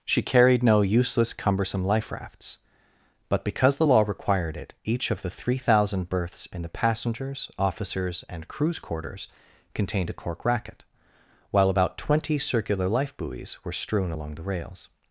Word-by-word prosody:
She - - +3
carried 125 0 +5
no 110 -3 +6
useless, 115 +3 +3
cumbersome 95 -1 0
life 105 +3 0
rafts; - - -4 0.7
but - - -1
because 135 +2 +2
the 160 - +3
law 125 -7 +6
required 100 -5 -2
it - - -11
each 120 +4 -1
of - - -2
the 90 - -4
three 125 +7 -2
thousand 105 -7 +2
berths 90 -1 -2
in 90 -3 -9
the 85 - -7
passengers', 115 +7 -2
officers', 95 -2 -1
and 80 -2 -11
crew's 160 +3 -1
quarters 80 0 -8 0.5
contained 95 -3 -2
a - - -7
cork 85 +3 -8
racket, 120 -2 -2 0.7
while 95 -1 +5
about 95 -1 +1
twenty 150 0 +1
circular 105 -8 +2
life 130 +7 -1
buoys - - -6
were - - -6
strewn 95 -6 0
along 75 -1 -7
the 80 - -11
rails. 95 -2 -6
105 Hz, 165 wpm, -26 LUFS, 90-125 Hz, 0.7 s, no